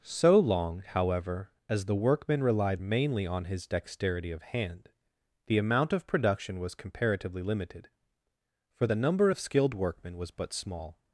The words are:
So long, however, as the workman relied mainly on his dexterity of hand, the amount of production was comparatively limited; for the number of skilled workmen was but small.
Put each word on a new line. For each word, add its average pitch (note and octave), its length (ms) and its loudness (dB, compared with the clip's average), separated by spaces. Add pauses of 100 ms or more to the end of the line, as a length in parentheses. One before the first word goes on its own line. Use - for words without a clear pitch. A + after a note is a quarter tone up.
So F3+ 380 6
long, F2+ 420 0
however, F2+ 680 -2 (180)
as G#2 160 0
the G2+ 100 0
workman C#3 460 2
relied G2+ 400 2
mainly A2 480 0
on F2+ 180 -4
his F#2 220 -6
dexterity F2 640 -2
of D#2+ 120 -8
hand, F#2 480 -6 (560)
the G#2+ 120 4
amount A#2+ 340 2
of F#3 140 -4
production G2+ 540 0
was F2+ 140 -6
comparatively F#2+ 680 -4
limited; F#2 460 -4 (840)
for B2 140 0
the A2+ 100 2
number F3+ 360 2
of F#3 100 0
skilled C#3 340 2
workmen F2+ 440 -6
was F2 160 -8
but F2+ 200 -8
small. E2 460 -10 (160)